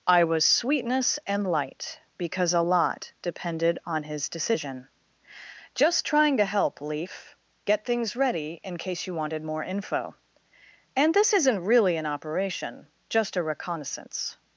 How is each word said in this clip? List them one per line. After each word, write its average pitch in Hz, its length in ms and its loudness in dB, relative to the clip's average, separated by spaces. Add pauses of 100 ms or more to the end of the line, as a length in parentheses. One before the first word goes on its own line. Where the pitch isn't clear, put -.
I 175 160 6
was 160 220 2
sweetness 254 800 0
and 202 180 0
light - 540 -4 (180)
because 175 360 4
a 170 80 6
lot 170 520 4 (100)
depended 165 640 0
on 156 200 -2
his 151 240 -6
decision. 135 580 -4 (880)
"Just 339 300 2
trying 302 320 2
to 208 80 4
help, 190 360 0
leaf, 151 540 -6 (300)
get 208 200 2
things 240 300 -2
ready 190 480 -2
in 180 140 -8
case 180 300 -6
you 185 60 -6
wanted 156 300 -4
more 156 200 -4
info. 160 520 -4 (800)
And 311 180 4
this 415 220 2
isn't 254 320 2
really 202 320 4
an 156 80 -4
operation, 156 800 -4 (220)
just 220 260 0
a 180 80 0
reconnaissance. - 920 -8 (200)